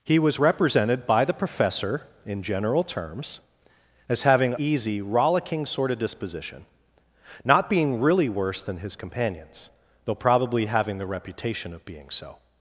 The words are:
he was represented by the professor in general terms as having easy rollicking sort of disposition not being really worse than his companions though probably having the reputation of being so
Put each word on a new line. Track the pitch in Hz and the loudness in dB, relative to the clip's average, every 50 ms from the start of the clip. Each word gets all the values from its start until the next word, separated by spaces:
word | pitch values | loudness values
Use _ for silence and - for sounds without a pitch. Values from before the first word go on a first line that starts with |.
| _ | _
he | - 156 160 | 2 2 4
was | 156 151 135 127 | 4 2 2 4
represented | 143 156 - - 175 143 - 135 104 110 123 131 127 | 2 2 4 4 0 2 4 4 4 4 0 0 2
by | - 110 113 135 | 2 4 4 4
the | 139 - | 2 0
professor | - - - - - 107 95 - - - 98 120 156 - - _ _ _ | -4 -4 -6 0 0 0 0 0 -2 -4 -4 -4 -6 -8 -14 _ _ _
in | 110 101 101 92 | -8 -8 -6 -4
general | 107 101 95 104 107 127 165 180 | -4 -4 -2 -2 0 0 0 -2
terms | - - - 85 78 80 113 147 - - - _ _ _ _ _ _ _ _ _ _ _ _ _ - | -2 -6 -8 -8 -8 -10 -12 -12 -12 -14 -16 _ _ _ _ _ _ _ _ _ _ _ _ _ -4
as | 123 - | -2 2
having | - 143 135 123 131 123 120 - | 6 6 6 6 4 0 0 -2
easy | 147 151 151 135 107 110 107 101 | -2 0 0 0 0 -2 -4 -4
rollicking | 98 101 107 120 131 156 175 180 - - 165 156 147 | -4 0 2 2 4 4 2 0 -2 -4 -6 -6 -4
sort | - - - 135 127 | -6 -2 -2 -2 -2
of | 127 113 | 0 -2
disposition | 113 107 - - 101 92 82 80 73 - - 67 - _ _ _ _ _ _ _ _ _ _ _ _ - - - - | -2 -6 -4 -6 -10 -8 -8 -10 -10 -12 -14 -16 -20 _ _ _ _ _ _ _ _ _ _ _ _ -20 -20 -8 4
not | 131 139 180 - - | 4 4 4 6 2
being | 208 175 156 143 127 110 | 2 2 4 2 2 2
really | 123 151 180 190 156 120 | 4 4 4 4 2 0
worse | 98 101 95 95 95 - - | 0 0 0 -2 -2 -4 -6
than | - 92 87 | -8 -8 -6
his | 95 101 - | -8 -10 -10
companions | - - 90 - 120 120 107 90 80 73 - - - - - _ _ _ _ _ _ _ | -10 -12 -10 -4 -2 -2 -2 -2 -6 -14 -16 -16 -18 -18 -18 _ _ _ _ _ _ _
though | - 107 | -6 -6
probably | - - 127 123 123 127 117 123 117 110 | 0 4 4 4 4 2 0 0 -2 0
having | 104 117 110 104 107 98 95 | 2 0 0 0 0 -4 -4
the | 98 | -4
reputation | 92 98 92 - - 90 - - 117 107 - - 87 87 | -6 -6 -8 -8 -12 -12 -6 -6 -6 -6 -4 -8 -10 -12
of | 80 _ | -12 _
being | - 85 76 69 67 | -14 -14 -14 -12 -12
so | - - 76 69 65 _ _ _ _ _ | -12 -12 -12 -14 -18 _ _ _ _ _